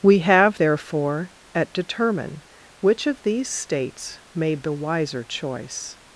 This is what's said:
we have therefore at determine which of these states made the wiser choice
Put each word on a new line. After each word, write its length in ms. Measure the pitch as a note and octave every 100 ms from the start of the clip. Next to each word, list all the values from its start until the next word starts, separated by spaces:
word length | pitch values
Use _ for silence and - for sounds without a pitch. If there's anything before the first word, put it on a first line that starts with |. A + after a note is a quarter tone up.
we 180 | G3 G3+
have 400 | E3+ F#3 G#3 -
therefore 760 | D#3 D3+ - D#3 C#3+ D3+ F3+ - -
at 180 | E3+ D#3
determine 680 | - F3 - A#3 F#3+ - D3+ - - - -
which 260 | F#3+ A3 D4
of 160 | C4+
these 260 | G#3 A3+ C4
states 720 | - - D3 B2+ - - - -
made 280 | E3 D#3+ D3+
the 100 | D#3
wiser 520 | D3 D3+ E3 D3+ C3
choice 720 | A#2 - C#3+ B2 B2+ - - - -